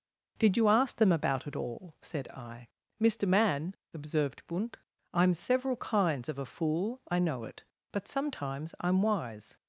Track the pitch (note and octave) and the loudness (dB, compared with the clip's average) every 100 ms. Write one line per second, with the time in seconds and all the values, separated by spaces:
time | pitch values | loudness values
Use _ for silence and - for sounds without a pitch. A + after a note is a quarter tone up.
0 | _ _ _ _ A3 F#3+ A3 A3 C4 - | _ _ _ _ 2 4 4 4 2 2
1 | G3+ E3+ C#3+ C3+ - C#3 B2+ A#2 F3 _ | 4 4 2 -2 -4 -6 -6 -6 -12 _
2 | - D3+ C3+ - A#2+ A#2 A#2+ _ _ _ | -8 -6 -6 -10 -12 -12 -16 _ _ _
3 | A3+ - F#3 F#3+ A3 C#3+ E3 - _ D3+ | 0 2 2 4 4 0 -4 -8 _ -12
4 | D3 D#3 C#3+ - - E3+ A#3 - _ _ | -2 0 0 -4 -6 -4 -4 -10 _ _
5 | _ - F3+ E3+ - B3+ C4 B3 - G#3+ | _ 2 4 2 0 0 2 -4 0 2
6 | F3+ C#3 A#2+ C3+ C3+ - D#3+ D#3+ G#3 B3+ | 2 0 -4 -6 -8 -2 -2 0 -2 -6
7 | - F3+ F3 B2+ A2+ - _ _ _ G3+ | -2 0 0 0 -6 -12 _ _ _ -6
8 | - C#4 D4 - C#3 C3+ D#3+ - F3 F#3 | -4 -4 -4 -4 -4 -4 -8 -4 0 2
9 | G#3+ G3 B2 G#2+ - - | 2 0 -4 -10 -14 -20